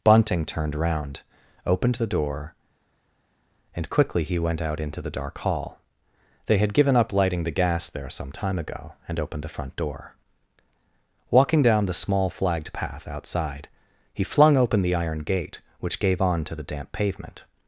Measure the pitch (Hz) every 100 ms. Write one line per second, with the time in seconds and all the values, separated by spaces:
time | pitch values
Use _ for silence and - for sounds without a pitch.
0 | 107 110 110 90 78 - 76 73 82 78
1 | 71 69 _ _ _ _ - 92 120 120
2 | 110 85 73 71 76 _ _ _ _ _
3 | _ _ _ _ _ _ _ - 120 -
4 | 139 87 78 87 82 80 80 78 76 78
5 | 73 71 69 - 101 80 - - _ _
6 | _ _ _ _ - 101 104 104 139 127
7 | 113 98 95 87 82 78 90 85 - 71
8 | 69 - 69 - 98 92 78 - 78 -
9 | - 82 76 76 76 - 69 - 78 65
10 | - _ _ _ _ _ _ _ _ _
11 | _ _ _ 120 139 156 123 107 98 87
12 | - 98 92 - 92 82 78 - 76 69
13 | - 73 - 87 76 69 - _ _ _
14 | _ - 92 - 151 139 123 104 90 87
15 | 85 78 78 95 78 - _ _ 90 -
16 | 98 90 92 85 80 78 73 73 69 -
17 | 104 - - - - _